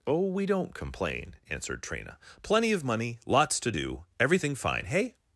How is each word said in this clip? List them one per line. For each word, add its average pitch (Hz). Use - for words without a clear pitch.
"Oh, 165
we 196
don't 190
complain," -
answered 64
Trina. -
"Plenty 220
of 180
money, 117
lots 147
to 123
do, 67
everything 143
fine, 69
hey?" 190